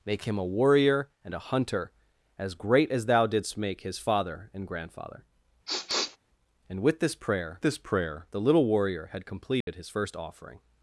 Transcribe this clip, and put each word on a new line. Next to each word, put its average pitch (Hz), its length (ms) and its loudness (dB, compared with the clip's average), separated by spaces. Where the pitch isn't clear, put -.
Make 104 180 -4
him 107 140 -2
a 95 80 -2
warrior 139 640 4
and 87 100 -10
a 85 60 -6
hunter 120 520 -2
as 95 160 -6
great 123 340 4
as 123 160 -2
thou 117 220 4
didst 104 300 -2
make 101 240 -6
his 95 180 -8
father 95 540 -2
and 98 140 -10
grandfather." - 580 -12
And 95 120 -6
with 156 200 2
this 156 160 0
prayer 90 460 -2
this 147 180 0
prayer 82 500 -2
the 104 100 -6
little 147 240 6
warrior 98 480 2
had 95 140 -10
completed 110 480 -6
his 87 160 -16
first 104 280 -6
offering. 80 440 -12